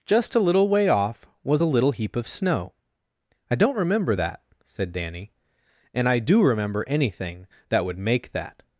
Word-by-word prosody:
Just 225 Hz, +3 st, +2 dB
a -, -, +6 dB
little 190 Hz, 0 st, +4 dB
way 205 Hz, -1 st, +3 dB
off 100 Hz, -, 0 dB, 0.2 s
was 150 Hz, +4 st, +2 dB
a -, -, +4 dB
little 135 Hz, -3 st, +3 dB
heap 110 Hz, -6 st, -4 dB
of 120 Hz, -1 st, -3 dB
snow. 170 Hz, -, -2 dB, 0.8 s
"I 120 Hz, -, +2 dB
don't 230 Hz, -, +2 dB
remember 190 Hz, -, +1 dB
that," 85 Hz, -3 st, -3 dB, 0.2 s
said 95 Hz, -3 st, -6 dB
Danny. 85 Hz, +3 st, -7 dB, 0.6 s
"And 125 Hz, +1 st, +1 dB
I 125 Hz, -1 st, +3 dB
do 195 Hz, -, +4 dB
remember 105 Hz, -, +1 dB
anything 95 Hz, -, -3 dB, 0.2 s
that -, -, +2 dB
would 90 Hz, 0 st, -6 dB
make 115 Hz, +5 st, -1 dB
that. -, -, -8 dB
120 Hz, 175 wpm, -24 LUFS, -, 0.8 s, a